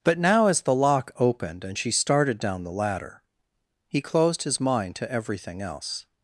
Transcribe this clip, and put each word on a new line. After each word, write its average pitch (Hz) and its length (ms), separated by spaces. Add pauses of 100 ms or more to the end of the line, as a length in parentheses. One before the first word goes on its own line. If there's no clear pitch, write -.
But 170 140
now, 208 300
as 180 140
the 131 140
lock 139 440
opened 90 440
and 95 140
she 117 160
started 139 480
down 92 240
the 87 80
ladder, 98 500 (680)
he 143 140
closed 165 420
his 139 160
mind 120 360
to - 160
everything 101 500
else. 78 440 (180)